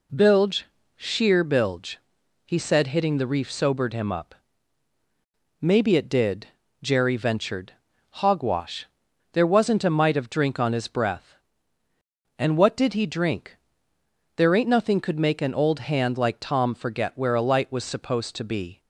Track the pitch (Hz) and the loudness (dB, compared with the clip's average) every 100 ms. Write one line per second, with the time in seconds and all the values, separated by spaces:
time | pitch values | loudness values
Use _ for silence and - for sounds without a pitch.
0 | _ 139 208 202 202 - - _ _ _ | _ 2 6 6 2 -2 -10 _ _ _
1 | - - 220 180 160 135 104 87 - - | -10 0 4 4 4 2 0 -4 -14 -18
2 | _ _ _ _ _ 170 - 151 139 160 | _ _ _ _ _ -4 0 0 2 -2
3 | 160 147 127 143 123 - 147 135 123 113 | -2 -2 -2 -4 -4 -2 -2 0 -4 -4
4 | 104 87 - - _ _ _ _ _ _ | -4 -6 -8 -20 _ _ _ _ _ _
5 | _ _ _ _ _ _ 160 208 226 165 | _ _ _ _ _ _ 2 2 4 2
6 | 127 131 107 95 - _ _ _ 131 131 | 2 0 0 -4 -12 _ _ _ -2 0
7 | 127 123 120 110 - 98 92 _ _ _ | 0 0 -2 -4 -6 -10 -12 _ _ _
8 | _ - 196 185 123 87 82 - - _ | _ -2 0 0 0 -4 -6 -16 -16 _
9 | _ _ _ 170 170 202 220 214 185 156 | _ _ _ 0 4 4 2 0 2 2
10 | 156 143 120 160 139 127 120 117 110 - | 2 0 -4 -2 -2 0 -2 -2 -4 -2
11 | 107 87 _ _ _ _ _ _ _ _ | -2 -4 _ _ _ _ _ _ _ _
12 | _ _ _ - 143 156 208 - 262 208 | _ _ _ -4 -2 4 4 4 0 0
13 | 202 165 170 98 - _ _ _ _ _ | -4 -2 -2 -2 -8 _ _ _ _ _
14 | _ _ _ - 165 190 233 240 220 196 | _ _ _ 2 4 4 2 2 2 0
15 | - 156 156 156 139 117 151 156 123 143 | 0 0 0 0 -4 0 0 0 -2 0
16 | 127 123 120 - - 139 123 117 127 110 | 0 0 -2 -2 -4 0 0 -2 -6 -4
17 | 104 - 127 120 120 135 - 127 - 127 | -6 -2 -2 0 2 0 0 -6 -8 -12
18 | - 120 113 - 110 110 87 98 | -4 -4 -4 -10 -6 -6 -6 -12